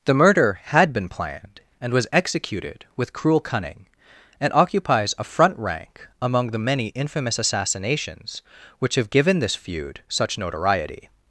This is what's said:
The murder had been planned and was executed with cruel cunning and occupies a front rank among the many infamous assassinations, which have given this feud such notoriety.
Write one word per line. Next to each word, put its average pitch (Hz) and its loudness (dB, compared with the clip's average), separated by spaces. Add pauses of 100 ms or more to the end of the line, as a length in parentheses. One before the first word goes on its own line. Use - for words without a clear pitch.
The 139 4
murder 147 4
had 160 4
been 101 -4
planned - -10 (180)
and 120 -4
was 123 2
executed - -2 (120)
with - -4
cruel 156 2
cunning - -6 (540)
and 143 0
occupies 143 2
a 107 -6
front 170 2
rank 90 -8 (120)
among 123 0
the 113 -4
many 120 -2
infamous 131 -4
assassinations, 101 -4 (380)
which - -2
have 113 0
given 156 4
this 117 0
feud 78 -10
such - -2
notoriety. 85 -2 (200)